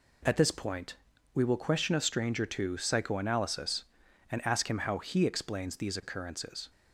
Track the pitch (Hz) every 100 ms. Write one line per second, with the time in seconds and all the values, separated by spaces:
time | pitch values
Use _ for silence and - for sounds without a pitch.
0 | _ _ - 120 156 - 107 92 87 -
1 | _ _ _ 131 123 120 - 156 - 160
2 | - 127 117 113 110 - 95 90 - 117
3 | - 98 101 117 98 - 73 - - _
4 | - _ _ 117 117 117 - 107 - 98
5 | - 185 160 - - 101 92 - 104 95
6 | - 98 87 82 - - - _ _